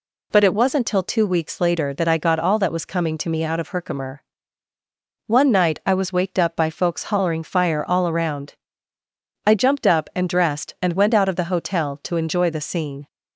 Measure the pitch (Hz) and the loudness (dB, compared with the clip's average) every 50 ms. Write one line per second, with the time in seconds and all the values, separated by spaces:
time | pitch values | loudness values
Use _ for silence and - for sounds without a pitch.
0 | _ _ _ _ _ _ - 208 202 190 180 202 240 262 - 277 233 - - 196 | _ _ _ _ _ _ 2 4 4 4 2 2 0 0 0 -2 -2 0 -2 -2
1 | 185 - - 226 214 185 180 170 160 - - - 180 175 175 165 147 139 139 - | -2 0 0 0 0 2 0 -2 -2 -4 -4 -2 0 0 0 0 -2 -4 -2 -2
2 | 165 165 160 160 - 170 160 160 156 180 208 214 202 147 160 165 - - - 185 | 0 0 0 0 2 0 0 2 2 0 0 2 0 -2 -2 -4 -8 -4 -2 -2
3 | 170 160 156 156 - 165 160 156 160 160 165 165 160 - - 180 - - 147 139 | 0 0 -2 -4 -4 -4 -2 -2 -2 -2 -2 -4 -4 -4 -6 -8 -6 -6 -6 -6
4 | 135 131 139 - _ _ _ _ _ _ _ _ _ _ _ _ _ _ _ _ | -6 -8 -10 -12 _ _ _ _ _ _ _ _ _ _ _ _ _ _ _ _
5 | _ _ _ _ _ - 214 254 294 277 214 190 175 160 156 - _ 196 190 185 | _ _ _ _ _ 2 4 4 4 6 4 4 4 2 0 -2 _ -2 0 0
6 | 190 - 185 180 185 - _ 196 175 165 _ - 160 160 - - 185 175 170 - | -2 -2 0 -2 -2 0 _ 0 0 0 _ 0 -2 -2 0 0 -2 -2 -2 -4
7 | - - 214 202 190 175 165 160 156 - - 180 180 175 156 151 - - 180 185 | -6 -2 0 0 0 0 0 -2 -6 -2 -2 0 0 2 0 -2 -2 0 0 0
8 | 180 170 160 170 165 160 147 143 139 - _ _ _ _ _ _ _ _ _ _ | 0 0 0 -2 -2 -2 -4 -6 -10 -12 _ _ _ _ _ _ _ _ _ _
9 | _ _ _ _ _ _ _ _ _ 208 220 190 254 254 285 277 - 202 170 160 | _ _ _ _ _ _ _ _ _ 2 2 4 4 2 2 2 2 4 4 4
10 | - - _ 185 185 175 - 180 175 156 147 151 - - - _ - 180 170 185 | 0 -4 _ -4 -4 0 0 0 0 0 -2 -4 -10 -14 -8 _ -4 -2 2 2
11 | 202 220 226 208 196 190 180 180 170 165 185 170 - - 196 175 156 143 143 - | 2 4 4 2 2 2 0 -2 -2 -2 -2 -4 -2 -2 -2 -2 -2 -2 -6 -8
12 | - - 175 165 165 160 - 180 180 170 147 151 143 - - 170 156 147 139 139 | -6 -4 -2 -2 -2 -2 0 0 0 0 -2 -4 -8 -4 -4 -4 -4 -4 -8 -10
13 | 143 _ _ _ _ _ _ | -14 _ _ _ _ _ _